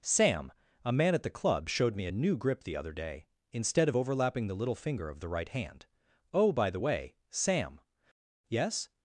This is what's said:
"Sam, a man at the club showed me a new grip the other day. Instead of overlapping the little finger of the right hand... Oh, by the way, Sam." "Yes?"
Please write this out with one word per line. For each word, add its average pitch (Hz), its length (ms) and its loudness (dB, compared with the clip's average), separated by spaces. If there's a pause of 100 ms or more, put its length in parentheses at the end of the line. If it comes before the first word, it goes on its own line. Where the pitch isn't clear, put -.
"Sam, 98 480 4 (320)
a 123 80 0
man 160 220 4
at 156 80 0
the - 80 -4
club 85 400 0
showed 120 260 0
me 98 120 -2
a 90 100 -4
new 156 220 2
grip 127 260 -2
the 80 120 -6
other 78 180 -6
day. 80 340 -8 (240)
Instead 147 380 2
of 123 80 0
overlapping 127 500 0
the 98 80 -4
little 113 220 -2
finger 95 340 -6
of 73 120 -10
the 85 60 -8
right 85 220 -2
hand... - 380 -8 (440)
Oh, 202 200 4
by 113 180 2
the 92 100 -4
way, 95 380 -2 (140)
Sam." 92 500 -2 (720)
"Yes?" 147 400 -2 (140)